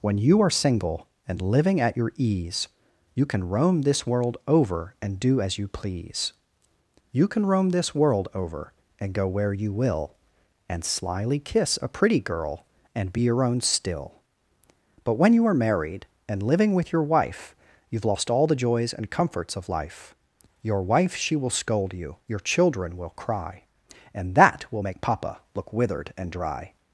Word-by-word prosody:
When 105 Hz, -1 st, 0 dB
you 165 Hz, -, +6 dB
are 200 Hz, -, +5 dB
single 100 Hz, -, +1 dB, 0.2 s
And -, -, -6 dB
living 150 Hz, -, +3 dB
at 120 Hz, -5 st, +1 dB
your 115 Hz, -2 st, -1 dB
ease 95 Hz, -9 st, -1 dB, 0.5 s
You 135 Hz, +3 st, +1 dB
can 95 Hz, -9 st, -3 dB
roam 150 Hz, -, +2 dB
this 140 Hz, -1 st, +1 dB
world 120 Hz, 0 st, 0 dB
over 105 Hz, -, +2 dB
And 100 Hz, -2 st, -6 dB
do 130 Hz, +4 st, +3 dB
as 95 Hz, 0 st, -3 dB
you 100 Hz, -, -5 dB
please; 95 Hz, -3 st, -5 dB, 0.8 s
You 160 Hz, +9 st, +4 dB
can 220 Hz, -2 st, 0 dB
roam 190 Hz, -1 st, +3 dB
this 175 Hz, -2 st, 0 dB
world 145 Hz, -11 st, +2 dB
over 90 Hz, -4 st, -7 dB, 0.3 s
And 100 Hz, -1 st, -6 dB
go 95 Hz, -1 st, -1 dB
where 100 Hz, +2 st, -1 dB
you 100 Hz, 0 st, -4 dB
will 125 Hz, +2 st, -1 dB, 0.6 s
And 85 Hz, -2 st, -5 dB
slyly 100 Hz, +10 st, -1 dB
kiss 190 Hz, +8 st, +1 dB
a -, -, -5 dB
pretty -, -, +3 dB
girl -, -, -6 dB, 0.3 s
And 95 Hz, -2 st, -4 dB
be 115 Hz, -, -2 dB
your 120 Hz, +2 st, +3 dB
own 125 Hz, 0 st, +1 dB
still. 115 Hz, -, 0 dB, 0.9 s
But -, -, 0 dB
when 205 Hz, +8 st, +7 dB
you 230 Hz, 0 st, +6 dB
are 125 Hz, -, +3 dB
married 95 Hz, -4 st, -2 dB, 0.2 s
And 100 Hz, -1 st, -4 dB
living 185 Hz, -, +4 dB
with 170 Hz, -2 st, -1 dB
your 160 Hz, -1 st, +3 dB
wife, 155 Hz, +1 st, 0 dB, 0.3 s
You've 115 Hz, -1 st, -5 dB
lost 100 Hz, +2 st, 0 dB
all 140 Hz, +6 st, +4 dB
the 155 Hz, -1 st, +2 dB
joys 120 Hz, -2 st, 0 dB
And 110 Hz, -2 st, -8 dB
comforts 175 Hz, -1 st, -2 dB
of -, -, -9 dB
life. -, -, -7 dB, 0.5 s
Your 100 Hz, -4 st, -1 dB
wife 180 Hz, -, +3 dB
she 160 Hz, -, 0 dB
will 130 Hz, -4 st, -1 dB
scold 100 Hz, -6 st, -1 dB
you, 90 Hz, 0 st, -11 dB
Your 110 Hz, -4 st, -5 dB
children 95 Hz, -, +1 dB
will 85 Hz, -2 st, -10 dB
cry, -, -, -7 dB, 0.5 s
And 90 Hz, -2 st, -7 dB
that -, -, +8 dB
will 105 Hz, -2 st, -5 dB
make 95 Hz, -2 st, -6 dB
papa -, -, -3 dB, 0.2 s
Look -, -, -8 dB
withered 120 Hz, +3 st, -2 dB
and 90 Hz, -3 st, -8 dB
dry. -, -, -7 dB
115 Hz, 180 wpm, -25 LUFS, 95-150 Hz, 0.9 s, that